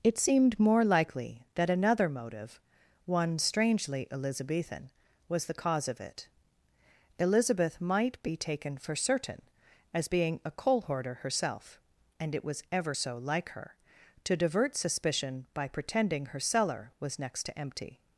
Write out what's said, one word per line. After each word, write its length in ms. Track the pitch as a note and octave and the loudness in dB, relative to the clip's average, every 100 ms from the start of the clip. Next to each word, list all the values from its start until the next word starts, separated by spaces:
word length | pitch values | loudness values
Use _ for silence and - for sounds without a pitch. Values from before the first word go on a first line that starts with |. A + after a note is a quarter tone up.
It 140 | A3+ A3+ | 4 4
seemed 420 | - C4+ C4 A3 | 4 6 6 6
more 240 | G#3+ A3+ | 6 6
likely 600 | A3 F3 D#3+ - A#2 A2+ - | 6 4 4 -4 -8 -12 -8
that 160 | - E3+ | -2 2
another 400 | F3+ G3+ A3+ F3 | 4 4 4 2
motive 500 | C3+ A#2 A2 A2 - _ _ _ _ | -2 -10 -10 -12 -16 _ _ _ _
(one 320 | - F3 E3+ E3 | -2 0 0 0
strangely 720 | - G#3+ A3+ G#3+ - C3+ - | 0 2 2 2 0 -6 -4
Elizabethan) 760 | C#3 C#3 C3+ C3+ E3 - - C3 _ _ _ _ | -4 -4 -4 -4 -4 -4 -10 -12 _ _ _ _
was 200 | E3+ - | -4 -2
the 120 | D#3+ | -4
cause 300 | F3 D#3+ C#3 | -2 0 -2
of 100 | A#2 | -6
it. 300 | G2 - - _ _ _ _ _ _ _ _ - | -10 -14 -20 _ _ _ _ _ _ _ _ -2
Elizabeth 640 | F3+ G#3 A#3+ F#3+ E3 - | 4 4 4 2 2 0
might 420 | F3 G3 B3 - | 0 2 0 -2
be 140 | D3+ E3 | -6 -4
taken 420 | - D3 D3 C#3 | -4 -4 -6 -8
for 160 | - | -6
certain 460 | D3+ - C4 - - _ _ _ _ _ | -4 0 0 -2 -12 _ _ _ _ _
as 140 | E3 | -4
being 340 | D#3+ F3+ E3 E3+ | 0 2 2 0
a 60 | D#3+ | -6
coal 320 | - - B3+ | -2 2 2
hoarder 320 | F3 C3+ B2+ | 0 -4 -4
herself, 680 | B2 C3+ - D#3 G#2+ - - _ _ _ _ | -6 -4 -2 -2 -4 -14 -20 _ _ _ _
and 140 | D#3 | -4
it 100 | D3 | -4
was 180 | D#3 C#3+ - | -4 -8 -2
ever 220 | F#3 D#3+ | -2 -2
so 280 | C3+ C3 A#2+ | -4 -4 -4
like 320 | C3 D#3+ - | -2 -2 -4
her 260 | - - _ _ - - _ | -12 -14 _ _ -20 -20 _
to 120 | - F3 | -2 2
divert 400 | E3+ F3+ C4+ - | 2 2 0 0
suspicion 680 | E3 - D#3+ C#3 C3+ C3 C3 | -2 -2 0 -2 -4 -8 -8
by 140 | - C#3 | -6 -6
pretending 580 | - D3 A3+ G#3+ D3+ C#3 | -6 -2 0 0 0 -4
her 140 | C#3+ | -6
cellar 500 | - A3+ G3 A2 A2+ _ | 0 2 2 -2 -10 _
was 220 | C#3+ - | -8 -6
next 240 | C3 - | -8 -6
to 120 | - - | -8 -8
empty. 440 | C#3 - - - _ | -10 -8 -12 -14 _